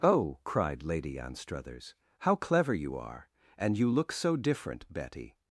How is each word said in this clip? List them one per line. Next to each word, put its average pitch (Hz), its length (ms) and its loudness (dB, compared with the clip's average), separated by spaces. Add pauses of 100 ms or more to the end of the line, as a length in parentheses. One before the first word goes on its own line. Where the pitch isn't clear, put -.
"Oh!" 131 400 4
cried 73 380 0
Lady 73 380 -4
Anstruthers, 64 760 -10 (260)
"how 190 140 4
clever 170 400 2
you 71 220 -2
are! 60 320 -10 (280)
And 104 200 2
you 120 140 4
look 139 240 2
so 165 240 0
different, 69 560 -2
Betty." 64 440 -10 (200)